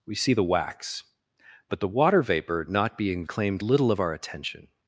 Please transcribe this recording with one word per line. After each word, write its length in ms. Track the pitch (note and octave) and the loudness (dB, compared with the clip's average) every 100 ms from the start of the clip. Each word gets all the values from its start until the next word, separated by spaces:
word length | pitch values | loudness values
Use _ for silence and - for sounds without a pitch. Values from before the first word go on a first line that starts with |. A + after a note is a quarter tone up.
We 100 | - | -8
see 180 | G#2 - | -2 2
the 100 | A2 | 2
wax, 600 | F2+ F2 D2 - - - - _ _ _ - - _ | 4 2 0 -10 -14 -14 -16 _ _ _ -20 -20 _
but 100 | F#2 | -4
the 80 | G2 | -2
water 340 | A2 D#3 G3 | 2 4 4
vapor 440 | A#2 E2 - E2+ D#2 | 4 0 0 -4 0
not 300 | G2+ A2 - | 0 0 0
being 280 | G2+ F2+ | -2 -2
claimed 380 | D#2+ - G2+ F#2+ | -4 -2 -2 -2
little 300 | G#2+ C#3 B2 | 0 2 2
of 100 | G2+ | 2
our 120 | F2+ | 0
attention. 560 | D#2 - D2+ - D#2+ D#2 _ | -4 -10 -12 -12 -14 -20 _